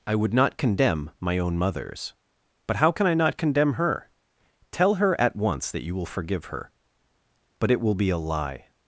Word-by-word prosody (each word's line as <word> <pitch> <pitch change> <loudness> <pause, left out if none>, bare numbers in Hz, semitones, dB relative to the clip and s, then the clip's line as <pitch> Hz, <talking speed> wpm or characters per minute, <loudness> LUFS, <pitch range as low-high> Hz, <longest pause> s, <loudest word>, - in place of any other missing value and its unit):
I 110 - +1
would 110 +1 0
not 130 +3 +3
condemn 90 - +1
my 90 0 -1
own 90 -1 -1
mothers; 95 +2 -4 0.5
but - - -1
how 160 +2 +5
can 195 +3 +1
I 170 - +3
not 160 -1 +2
condemn 145 -2 +2
her?" 170 +3 -1 0.6
"Tell 190 +5 +3
her 190 -2 +2
at 120 0 +3
once 105 - -2
that - - -6
you 85 +3 -6
will 90 -2 -4
forgive 90 +1 -5
her." - - -10 0.9
"But - - +1
it 125 - +3
will 110 -2 +1
be 95 0 0
a 90 - +1
lie. 75 -5 -5
105 Hz, 195 wpm, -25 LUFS, -, 0.9 s, how